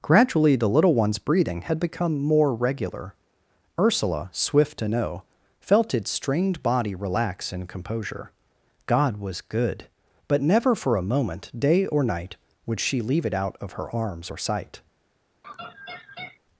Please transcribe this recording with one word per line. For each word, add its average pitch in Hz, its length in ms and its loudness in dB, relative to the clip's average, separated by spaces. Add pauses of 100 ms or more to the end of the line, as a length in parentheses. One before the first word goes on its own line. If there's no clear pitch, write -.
Gradually 156 540 4
the 117 140 2
little 156 260 4
one's 107 240 2
breathing 135 420 0
had 160 180 -4
become 160 440 -2
more 151 320 4
regular. 117 580 -4 (640)
Ursula, 95 540 0
swift - 460 0
to 107 100 -2
know, 95 360 -2 (360)
felt 220 340 2
its 110 160 -2
strained 175 520 -2
body 117 320 0
relax 95 580 -2
in 92 140 -6
composure. - 680 -8 (540)
God 123 320 2
was 98 240 -8
good! 113 440 -2 (420)
but 143 140 2
never 220 340 4
for 120 200 0
a 92 60 0
moment, 98 560 -2
day 165 300 2
or 147 160 2
night, 92 320 -2 (280)
would 113 160 -2
she 123 220 -2
leave 135 240 0
it 98 80 0
out 95 260 -2
of 98 120 -8
her 87 180 -6
arms 101 400 -4
or 78 80 -10
sight. - 460 -6 (1800)